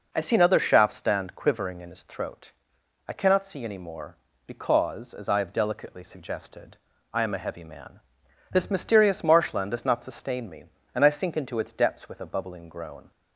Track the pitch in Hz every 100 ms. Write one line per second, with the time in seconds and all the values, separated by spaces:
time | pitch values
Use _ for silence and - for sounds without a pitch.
0 | _ - - 220 175 175 - 123 107 -
1 | 113 101 92 - 151 117 95 87 87 85
2 | - - 85 - - _ _ _ _ _
3 | - - 190 190 196 143 117 98 87 80
4 | 76 - _ _ - 123 - 127 85 85
5 | 120 - 104 101 95 110 107 104 - 92
6 | 87 92 85 85 - - 90 - _ _
7 | _ 113 113 98 104 87 80 76 - -
8 | _ _ _ _ _ 185 - 196 - 220
9 | 208 185 160 165 - 104 95 117 135 120
10 | - - - 127 110 78 80 _ _ 123
11 | 147 147 180 - 127 113 107 - 117 -
12 | - 95 90 98 92 90 85 85 80 71
13 | 69 _ _